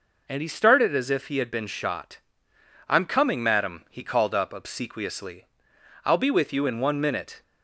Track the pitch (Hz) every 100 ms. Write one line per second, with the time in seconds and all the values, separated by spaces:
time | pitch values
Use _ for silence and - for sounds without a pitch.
0 | _ _ - 135 156 - 214 269 220 143
1 | 127 135 - 139 120 117 107 - 101 85
2 | - - _ _ _ _ _ - - 151
3 | 185 269 285 143 117 107 101 85 _ -
4 | - 123 104 101 95 101 - - 117 -
5 | 98 - 95 87 _ _ _ _ - -
6 | 143 175 277 214 143 139 143 117 135 143
7 | 147 110 87 - _ _